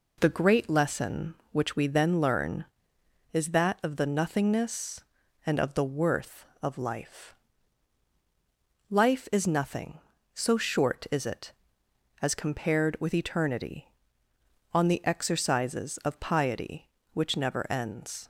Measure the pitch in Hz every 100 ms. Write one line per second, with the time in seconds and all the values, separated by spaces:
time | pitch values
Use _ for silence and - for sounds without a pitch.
0 | _ _ 165 160 180 233 - 156 147 -
1 | 117 - 160 - _ 151 147 - 143 151
2 | 160 175 147 92 73 - - _ _ _
3 | _ _ _ 160 156 165 175 - 160 147
4 | 143 143 170 208 208 220 233 - - -
5 | _ _ _ _ - 147 147 143 139 139
6 | 165 139 - - - _ 143 131 123 113
7 | - - - _ _ _ _ _ _ _
8 | _ _ _ _ _ _ _ _ _ 202
9 | 233 262 - 208 180 151 143 - - -
10 | _ _ _ - - 226 - - 131 -
11 | - 143 120 - - _ _ _ _ _
12 | _ _ 143 - 175 147 170 156 156 151
13 | 160 170 - 170 156 117 71 - - _
14 | _ _ _ _ _ _ _ 170 175 175
15 | - 165 - 165 - 127 127 - - -
16 | 151 - - 165 135 113 - 76 _ _
17 | _ - 156 - 131 - - 135 117 98
18 | - -